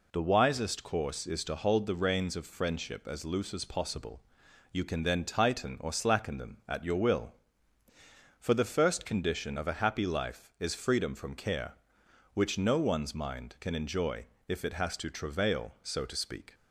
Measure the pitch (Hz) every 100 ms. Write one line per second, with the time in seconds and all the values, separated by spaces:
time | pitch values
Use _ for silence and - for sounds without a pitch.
0 | _ 85 85 101 131 127 104 - - 85
1 | 71 - 87 82 - 76 104 110 104 87
2 | 92 95 90 85 80 - 87 82 - 50
3 | - 73 78 92 98 92 - - 85 -
4 | 57 57 _ _ - - _ 90 82 82
5 | 82 87 82 - 117 123 67 65 80 -
6 | 113 110 - 67 60 - - - 85 87
7 | 117 85 58 - _ _ _ _ _ -
8 | - - - _ - 117 117 - 165 175
9 | - 107 82 78 73 69 78 82 110 110
10 | 95 78 64 - - _ 85 - - 123
11 | 82 67 69 69 110 76 60 - _ _
12 | _ - _ - 98 - 101 151 139 80
13 | 73 78 71 64 62 - 92 82 73 92
14 | 82 57 - _ - 92 82 80 87 -
15 | 80 - 76 76 104 78 55 - - -
16 | 62 - - 52 - _ _